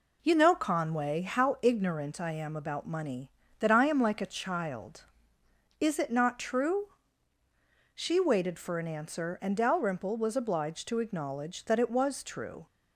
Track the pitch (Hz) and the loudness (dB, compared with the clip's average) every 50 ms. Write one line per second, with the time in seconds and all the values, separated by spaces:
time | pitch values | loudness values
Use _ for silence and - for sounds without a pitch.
0 | _ _ _ _ _ 302 339 311 302 339 359 359 - - 175 165 160 160 160 156 | _ _ _ _ _ 2 6 8 8 6 6 4 0 0 0 0 0 -2 -2 -2
1 | 147 147 147 165 185 190 - 247 254 277 269 - - 240 247 214 190 185 165 151 | -2 -2 -2 -2 -4 -2 0 2 2 2 2 4 2 2 2 4 0 -2 -2 -2
2 | 143 147 156 - 175 165 160 156 156 151 156 156 147 160 147 143 - 165 165 160 | -4 -6 -6 -6 -6 -6 -4 -4 -6 -6 -6 -6 -4 -4 -6 -6 -6 -6 -6 -4
3 | 156 147 127 123 139 - _ _ _ _ _ _ - 214 220 233 262 302 311 277 | -4 -6 -6 -8 -10 -14 _ _ _ _ _ _ 4 6 6 6 6 6 4 4
4 | 247 214 208 - 202 - - - - 190 180 170 170 156 131 110 87 - 160 - | 2 2 2 -2 -6 -8 -6 -10 -6 -4 -4 -4 -4 -4 -6 -8 -10 -14 -18 -20
5 | - _ _ _ _ _ _ _ _ _ _ _ _ _ _ _ 302 311 294 - | -20 _ _ _ _ _ _ _ _ _ _ _ _ _ _ _ 0 0 2 0
6 | 302 - 233 247 247 247 247 - - - - 254 277 320 370 403 415 - _ _ | -2 0 2 2 2 2 0 -4 -8 -2 0 0 2 2 0 -2 -2 -6 _ _
7 | _ _ _ _ _ _ _ _ _ _ _ _ _ _ _ _ _ _ _ - | _ _ _ _ _ _ _ _ _ _ _ _ _ _ _ _ _ _ _ -10
8 | - - 330 370 370 330 233 190 175 180 170 - - - 175 165 165 165 160 151 | -4 0 2 2 4 4 4 4 2 -2 -4 -6 -6 -4 -4 -4 -4 -4 -6 -6
9 | 151 - - - 165 170 180 - - 196 202 190 226 247 311 359 277 196 185 175 | -8 -8 -6 -6 -6 -6 -6 -4 -2 -2 0 2 4 2 2 2 2 0 -2 -2
10 | - 190 226 233 220 220 214 262 240 220 180 160 147 156 165 - - - 233 226 | -4 -4 -2 -2 -2 -2 -2 -2 -2 0 0 0 -2 -4 -6 -8 -8 -4 -2 -2
11 | 233 214 - 165 147 139 139 143 147 165 - - - - 226 226 240 - 233 254 | -2 -2 -4 -4 -4 -4 -6 -6 -8 -8 -10 -12 0 0 2 2 2 2 2 0
12 | 269 285 262 - - - - - 113 87 - - 160 _ _ _ _ _ _ | 0 0 -2 -6 -12 -10 -10 -8 -8 -8 -10 -14 -16 _ _ _ _ _ _